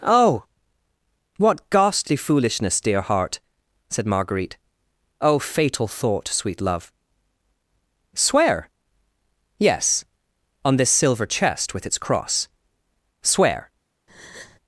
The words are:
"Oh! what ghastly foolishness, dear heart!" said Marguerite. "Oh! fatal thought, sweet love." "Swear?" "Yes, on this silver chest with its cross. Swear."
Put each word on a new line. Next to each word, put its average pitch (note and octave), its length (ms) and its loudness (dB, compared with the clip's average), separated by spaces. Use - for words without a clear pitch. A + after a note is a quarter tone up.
"Oh! G#3+ 440 4
what G3+ 320 0
ghastly F#3+ 480 2
foolishness, A#2 640 0
dear G2 200 0
heart!" F#2+ 380 -2
said G#2+ 180 -4
Marguerite. F#2+ 500 -2
"Oh! D3+ 180 4
fatal C3+ 480 -2
thought, G#2 420 -4
sweet - 320 -6
love." F2+ 300 -4
"Swear?" G#3+ 540 0
"Yes, - 480 0
on C3+ 120 4
this B2+ 140 2
silver A#2 360 2
chest - 480 -2
with F#2 120 -8
its - 120 -4
cross. - 500 -4
Swear." - 480 0